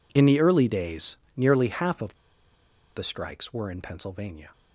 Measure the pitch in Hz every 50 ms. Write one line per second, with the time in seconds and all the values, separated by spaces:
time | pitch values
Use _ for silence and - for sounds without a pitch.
0 | _ _ _ 139 139 143 139 143 156 175 185 165 123 110 104 95 87 82 82 80
1 | - - - _ _ _ _ 127 127 135 139 131 127 113 - - 175 180 170 -
2 | 113 92 - _ _ _ _ _ _ _ _ _ _ _ _ _ _ _ _ -
3 | - - - - 82 73 69 - - - - 117 104 98 87 92 - - 90 85
4 | - 98 92 101 101 101 82 78 78 - _ _ _ _